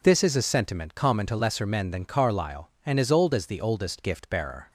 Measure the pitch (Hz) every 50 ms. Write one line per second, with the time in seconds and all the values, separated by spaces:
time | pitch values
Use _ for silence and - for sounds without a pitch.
0 | - 185 185 - - 180 131 135 117 - - 127 104 - 98 87 80 82 _ -
1 | - 139 120 104 101 - 117 107 113 113 - - 110 101 107 104 95 92 87 92
2 | 92 - - 143 131 120 104 95 80 73 71 73 - _ _ _ _ 147 139 135
3 | 131 117 151 165 180 165 135 107 90 - 104 - - 110 113 98 98 87 - -
4 | - 98 85 - - _ 104 87 78 69 64 65 - _